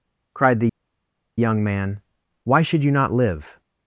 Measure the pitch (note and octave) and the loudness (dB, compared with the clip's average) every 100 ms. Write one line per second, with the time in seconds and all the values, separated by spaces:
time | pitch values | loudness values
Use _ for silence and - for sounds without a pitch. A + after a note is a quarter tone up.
0 | _ _ _ - C3 A#2 A#2 _ _ _ | _ _ _ 0 2 4 0 _ _ _
1 | _ _ _ - A#2 G#2+ G#2 G2 G2 G2+ | _ _ _ -2 0 0 -2 -2 -6 -8
2 | _ _ _ _ - C#3 D#3+ E3 C#3+ C#3 | _ _ _ _ -2 0 2 0 0 0
3 | C3 A#2+ A#2 D#2+ - - _ _ | 0 0 -2 -4 -12 -20 _ _